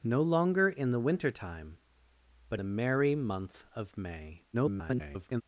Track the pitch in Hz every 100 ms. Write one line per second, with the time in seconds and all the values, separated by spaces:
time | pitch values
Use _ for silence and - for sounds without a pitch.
0 | 117 127 160 165 180 185 190 185 131 120
1 | 123 175 143 - 90 82 78 82 _ _
2 | _ _ _ - - 107 98 101 123 131
3 | 143 147 120 95 95 - - - 104 -
4 | 90 82 78 80 _ - 156 98 82 127
5 | 73 98 - 120